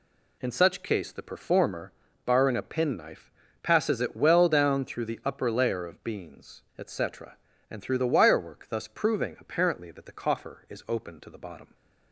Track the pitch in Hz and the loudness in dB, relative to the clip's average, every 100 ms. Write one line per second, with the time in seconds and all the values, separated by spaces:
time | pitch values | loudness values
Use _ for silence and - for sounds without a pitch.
0 | _ _ _ _ 123 - 185 - - 113 | _ _ _ _ -6 2 2 2 -2 -2
1 | 87 - - 92 - 185 131 87 92 _ | -2 -10 -10 -14 2 2 4 -2 -10 _
2 | _ _ - 123 135 120 - - 160 98 | _ _ 2 4 4 2 -2 -2 0 -2
3 | 78 87 - _ _ _ - 165 - 117 | -8 -16 -20 _ _ _ 0 2 2 0
4 | 123 113 147 175 175 151 143 139 127 - | -2 2 4 6 6 4 4 0 -2 -4
5 | 113 117 139 127 123 113 127 92 87 - | -4 -4 -6 -2 -2 2 2 0 -6 -8
6 | 113 104 85 69 - - _ - - - | -6 -6 -8 -18 -20 -20 _ -14 -10 -4
7 | 113 - - - _ _ _ 107 - 127 | -4 -4 -16 -18 _ _ _ -10 -2 0
8 | 123 156 226 135 82 - - 113 - - | 4 4 6 4 0 -14 -6 -6 -6 -2
9 | 220 208 104 87 - - 175 - 87 - | 0 0 -2 -6 -8 -2 -2 -2 -10 -14
10 | - - 156 139 - - _ 110 - 113 | -16 -6 -2 -2 -4 -16 _ -14 -4 -4
11 | - 80 - 80 87 85 - _ _ _ | -4 -16 -18 -14 -14 -14 -18 _ _ _
12 | _ | _